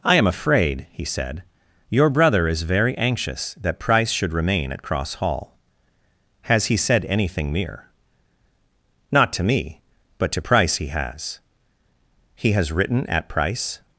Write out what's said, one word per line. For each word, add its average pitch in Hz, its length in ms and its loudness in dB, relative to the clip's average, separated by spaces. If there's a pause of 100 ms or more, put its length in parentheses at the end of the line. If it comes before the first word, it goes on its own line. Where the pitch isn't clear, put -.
"I 180 120 4
am 139 100 6
afraid," 87 640 2
he - 160 -10
said, 67 380 -6 (460)
"your 143 200 4
brother 127 380 4
is 82 160 0
very 98 340 0
anxious - 640 -4
that 85 180 -2
Price 113 320 2
should 85 220 -2
remain 82 380 0
at - 100 -8
Cross - 340 -4
Hall." - 400 -4 (880)
"Has 113 240 2
he 113 120 2
said 101 280 2
anything 87 460 -2
mere?" 82 400 -6 (1200)
"Not 139 220 4
to - 100 -2
me; 90 380 -2 (360)
but 90 140 0
to 90 100 -4
Price 98 380 2
he 73 100 -6
has." 71 520 -8 (960)
"He 110 180 2
has 85 180 0
written 101 360 0
at 82 200 -2
Price?" - 520 -4 (180)